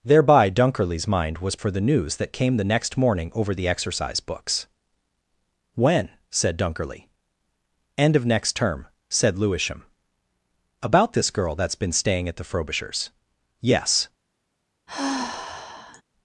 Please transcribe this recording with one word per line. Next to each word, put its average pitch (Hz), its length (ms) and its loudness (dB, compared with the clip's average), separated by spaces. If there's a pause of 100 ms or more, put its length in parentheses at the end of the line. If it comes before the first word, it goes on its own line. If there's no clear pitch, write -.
Thereby 139 460 6
Dunkerley's 95 580 0
mind 82 340 0
was 92 160 -4
for - 140 -4
the 95 100 -2
news 110 380 0
that - 160 -6
came 127 240 0
the 98 80 0
next 110 320 -2
morning 95 360 0
over 104 200 -2
the 90 140 -2
exercise 82 520 -4
books. - 460 -8 (1080)
"When?" 131 360 2 (200)
said 85 280 -2
Dunkerley. 82 480 -4 (920)
"End 151 180 4
of 127 120 4
next 113 300 0
term," 85 320 -2 (200)
said 95 300 0
Lewisham. 95 480 -2 (960)
"About 170 320 2
this - 160 0
girl 85 260 -2
that's 87 200 -4
been 90 180 -4
staying 90 340 0
at 85 80 -8
the 90 80 -10
Frobishers?" - 680 -6 (520)
"Yes." - 460 0 (2250)